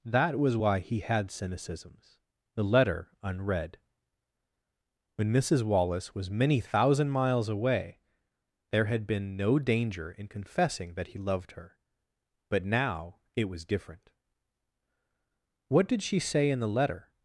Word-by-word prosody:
That 125 +8 +2
was 135 -5 +3
why 105 -3 +2
he 110 +4 -4
had 110 -2 0
cynicisms 90 -3 -10 0.4
the 110 - -1
letter 125 +6 +3
unread. 95 -3 -4 1.4
When 105 0 -1
Missus 135 +2 +3
Wallace 90 -3 0
was 95 -2 -7
many 130 +7 +3
thousand 140 +7 +3
miles 130 -4 +1
away 110 +1 -1 0.7
there 110 +1 +3
had 110 -1 -2
been 100 -2 -4
no 110 +8 +3
danger 115 - -1
in 100 +2 -14
confessing 100 - -2
that 90 -1 -7
he - - -14
loved 95 -2 -4
her; - - -19 0.7
but 95 -2 0
now 100 -7 -1 0.2
it 115 - +1
was 90 -5 -8
different. 100 +2 -6 1.6
What 175 +8 +5
did 245 -5 0
she 190 -1 0
say 145 -3 +2
in 135 -3 0
the 110 - -1
letter? 130 +7 -1
110 Hz, 140 wpm, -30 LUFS, 95-130 Hz, 1.6 s, What